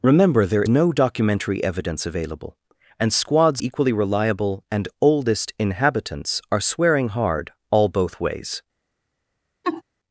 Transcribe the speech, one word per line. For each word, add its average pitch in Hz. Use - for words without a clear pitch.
Remember 139
there 104
no 156
documentary 107
evidence 85
available, 78
and 110
squads 151
equally 127
reliable 104
and 104
oldest 139
inhabitants 104
are 104
swearing 151
hard 92
all 107
both 90
ways. 73